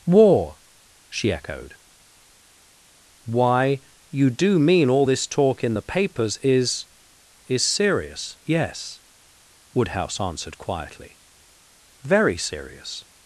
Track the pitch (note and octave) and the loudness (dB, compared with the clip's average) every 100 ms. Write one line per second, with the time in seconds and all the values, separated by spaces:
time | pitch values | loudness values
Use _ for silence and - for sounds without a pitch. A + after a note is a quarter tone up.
0 | - F#3+ G#3+ C3 D#2 - _ _ _ _ | 6 6 8 6 0 -10 _ _ _ _
1 | _ - A2 D#2+ - C#2 C2+ - _ _ | _ -4 -2 -2 -8 -14 -14 -20 _ _
2 | _ _ _ _ _ _ _ _ _ _ | _ _ _ _ _ _ _ _ _ _
3 | _ _ - A#2 B2 B2 C3+ C3+ - _ | _ _ -4 0 2 2 2 -2 -8 _
4 | _ C#3 C#3 A#2 F#3+ F#3 D3+ F3+ C3+ C3+ | _ 0 0 2 2 4 4 4 4 4
5 | C3+ C3 - - C#3 A#2+ B2 G#2+ - F3+ | 2 0 -2 0 2 2 -2 -4 -4 -4
6 | G3 - A2 - C3+ C3 A#2+ - - _ | -4 -2 -4 -2 2 2 2 -4 -8 _
7 | _ _ _ _ - B2+ - - G3+ C#3+ | _ _ _ _ -6 -2 -2 0 0 0
8 | D2 - - - - D#3+ C3 - - - | -4 -12 -14 -14 -4 -2 -2 -8 -16 -18
9 | _ _ _ _ _ _ _ B2 G2 G2 | _ _ _ _ _ _ _ -2 -2 -4
10 | E2 - F#2+ D2+ - - - F2 C#2+ - | -6 -6 -6 -6 -14 -12 -10 -8 -10 -16
11 | - - _ _ _ _ _ _ _ _ | -20 -20 _ _ _ _ _ _ _ _
12 | C3 G3+ F#3 E2+ - D2+ C#2 C#2 - - | -2 2 2 -2 -8 -10 -14 -16 -16 -16
13 | - _ | -18 _